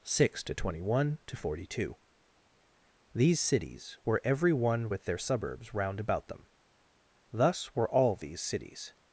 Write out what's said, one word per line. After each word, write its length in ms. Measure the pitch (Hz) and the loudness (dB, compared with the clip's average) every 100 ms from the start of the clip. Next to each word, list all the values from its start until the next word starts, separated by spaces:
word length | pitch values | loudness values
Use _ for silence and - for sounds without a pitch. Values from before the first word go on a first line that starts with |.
Six 380 | - - 135 - | -4 2 2 2
to 100 | - | -6
twenty 420 | - 95 80 95 123 | -2 -2 -2 0 2
one 220 | 147 151 - | 2 -2 -8
to 80 | |
forty 380 | - - 80 92 | -6 -4 -4 -6
two 240 | - 92 - _ _ _ _ _ _ _ _ _ _ _ | -4 -4 -6 _ _ _ _ _ _ _ _ _ _ _
These 280 | 117 151 165 | 4 4 4
cities 580 | - 123 69 62 - - | 2 0 -2 -12 -16 -6
were 160 | - 110 | 0 0
every 300 | - 139 175 | 2 2 4
one 380 | 143 117 117 113 | 4 2 0 -2
with 180 | 98 - | -4 -2
their 120 | 87 | -4
suburbs 540 | - 127 69 65 117 | -2 -2 -2 -8 -6
round 300 | 104 98 98 | -4 -2 -2
about 260 | 104 90 - | -2 -2 -4
them: 220 | - - _ _ _ _ _ _ _ _ | -16 -16 _ _ _ _ _ _ _ _
thus 460 | 110 147 180 - - | 2 2 2 -6 -2
were 120 | 117 | 2
all 280 | 131 127 95 | 4 4 2
these 240 | 73 78 | -6 -8
cities. 560 | - 104 - - - _ _ | -6 -6 -8 -14 -16 _ _